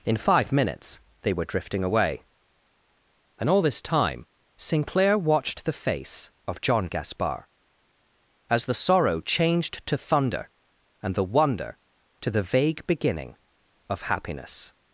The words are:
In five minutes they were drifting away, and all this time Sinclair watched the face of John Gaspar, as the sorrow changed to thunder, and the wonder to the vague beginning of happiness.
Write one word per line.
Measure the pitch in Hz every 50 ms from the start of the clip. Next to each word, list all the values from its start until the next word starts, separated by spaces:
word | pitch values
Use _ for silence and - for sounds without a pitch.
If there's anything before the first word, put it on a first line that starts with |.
| _
In | 117 113
five | 107 - - 185 151 110 -
minutes | 135 143 127 90 65 - - - - - _ _ _ _
they | - 107 92
were | 85 82
drifting | - - 95 - - - 98 92
away, | 92 101 110 98 82 69 - - _ _ _ _ _ _ _ _ _ _ _ _ _ _ _ _ _ _ _ _ _ _
and | - 104 139
all | 180 202
this | 170 151 - -
time | - - 165 151 117 80 64 60 - _ _ _ _ _ _
Sinclair | - - - 170 151 147 - - 190 190 196 208
watched | 214 170 156 156 147 - - - - -
the | 160 -
face | - - 131 92 69 65 - - - - - _ _ _
of | - 90 -
John | - - 123 110 92
Gaspar, | 87 - 82 76 - - - 95 80 65 - - _ _ _ _ _ _ _ _ _ _ _ _ _ _ _ _ _ _ _ _ _
as | 117 120 -
the | - 120
sorrow | - - - 185 185 156 107 82 82
changed | - - - - 165 165 170 170 165 - - - _
to | - 156
thunder, | - - - 160 147 139 123 92 - - - _ _ _ _ _ _ _ _ _ _
and | - 98 92
the | 104 95
wonder | 92 107 139 156 143 120 85 67 57 - _ _ _ _ _ _ _ _ _
to | - 123
the | 101 107
vague | 95 - - 131 143 160 156 - -
beginning | - 170 - - 135 92 78 67 60 - _ _ _ _ _ _ _ _ _ _
of | - - -
happiness. | - - 101 90 - - 78 67 62 - - - - - _ _ _ _